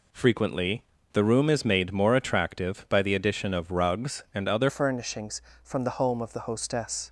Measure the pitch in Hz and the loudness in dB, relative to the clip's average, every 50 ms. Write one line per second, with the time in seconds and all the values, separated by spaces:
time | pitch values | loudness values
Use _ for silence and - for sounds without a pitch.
0 | _ _ _ - - 127 110 - 110 95 64 90 90 90 104 123 _ _ _ _ | _ _ _ 2 2 2 4 4 -2 -2 -2 -2 -2 -2 -2 -6 _ _ _ _
1 | _ _ - 104 104 107 117 131 143 156 156 139 - 117 98 92 92 87 98 98 | _ _ 0 2 4 6 4 4 4 4 2 2 2 2 4 4 2 0 0 2
2 | 101 107 123 131 - - - 98 85 - - - 92 90 101 - - _ 110 101 | 2 4 4 2 0 0 0 0 0 0 -4 -4 -4 -4 -4 -6 -4 _ 2 2
3 | 98 101 98 98 95 104 101 - - 98 95 87 85 85 92 90 90 87 90 104 | 4 4 0 2 2 0 -2 0 -4 -2 -2 -2 -4 -2 0 2 2 2 0 -2
4 | 123 143 - - - _ - 104 98 98 101 110 131 139 - - 147 139 131 120 | -4 -8 -8 -10 -14 _ -6 -4 -2 -2 0 0 0 0 0 0 -2 -2 -2 -4
5 | 113 - - 117 107 107 - - - - - - _ - - 135 123 123 - - | -6 -8 -8 -8 -10 -10 -12 -14 -14 -18 -20 -20 _ -6 -4 -2 -2 -2 -2 0
6 | 135 127 120 117 117 110 - 117 - - 113 113 - - - 120 110 - - - | 0 0 0 -2 -4 -6 -8 -8 -6 -6 -6 -6 -6 -6 -6 -6 -4 -6 -8 -8
7 | - - | -8 -10